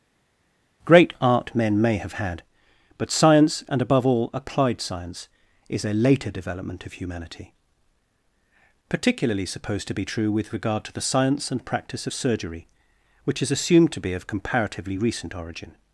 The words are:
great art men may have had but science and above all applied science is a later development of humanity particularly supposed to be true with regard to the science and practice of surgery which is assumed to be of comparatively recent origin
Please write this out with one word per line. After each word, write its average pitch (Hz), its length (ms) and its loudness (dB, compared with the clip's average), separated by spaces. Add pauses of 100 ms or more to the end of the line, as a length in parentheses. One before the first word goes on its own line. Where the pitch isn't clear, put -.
(840)
great 170 380 8
art 123 320 2
men 110 260 2
may 113 180 2
have 95 160 -8
had 87 300 -6 (540)
but 117 140 -6
science 156 560 6
and 131 140 -2
above 123 240 2
all 123 280 2
applied 127 480 -2
science 87 460 -10 (420)
is - 160 -6
a 107 80 -4
later 123 380 2
development 92 540 -10
of 98 80 -12
humanity 87 600 -12 (1400)
particularly 117 560 0
supposed - 420 -6
to 104 60 -8
be 98 120 -4
true 107 260 -2
with 107 200 -2
regard 107 340 -4
to - 60 -14
the 120 100 -10
science 135 500 0
and 127 140 -6
practice - 420 -6
of 127 80 -6
surgery 90 540 -4 (560)
which 143 180 -2
is 135 100 -2
assumed 165 400 6
to - 80 -10
be 90 140 -4
of 90 140 -8
comparatively 98 680 -4
recent - 380 -4
origin 82 400 -12 (180)